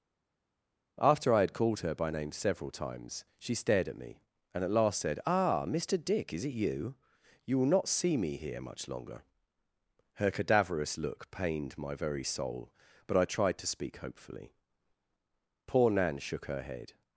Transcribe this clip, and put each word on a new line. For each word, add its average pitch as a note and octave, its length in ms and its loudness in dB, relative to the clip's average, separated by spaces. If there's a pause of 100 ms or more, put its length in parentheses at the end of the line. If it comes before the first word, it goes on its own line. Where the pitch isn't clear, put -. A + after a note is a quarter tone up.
(1000)
After C#3 320 6
I G#2+ 80 8
had F2 120 4
called A2+ 280 2
her D#2 140 -2
by D#2+ 160 0
name D2+ 220 -4
several E2 380 -2
times A#1+ 540 -8 (140)
she - 160 -4
stared G2 320 2
at A#1+ 120 -8
me, A#1 220 -12 (320)
and F#2 120 -2
at G2+ 120 2
last A2 220 4
said, D#2 260 -2
"Ah, D#3+ 400 2
Mister E3 320 -2
Dick, F#3 360 -2
is F2 120 -4
it A#2+ 160 -4
you? E2+ 340 0 (500)
you C3 120 2
will C3 160 4
not F#3+ 140 2
see F3 300 0
me D#2+ 180 0
here C#2 260 -6
much - 280 -10
longer." B1 340 -8 (920)
Her G2 180 2
cadaverous F#2 640 2
look - 340 -6
pained D#2 480 -4
my C#2+ 160 -6
very C#2+ 300 -4
soul, B1 500 -6 (320)
but F#2+ 100 -2
I F2+ 100 6
tried G2 340 0
to - 80 -8
speak - 300 -6
hopefully. - 560 -12 (1120)
Poor A#2+ 240 6
Nan F2 260 2
shook - 280 -8
her C#2 180 -4
head. B1 300 -10 (240)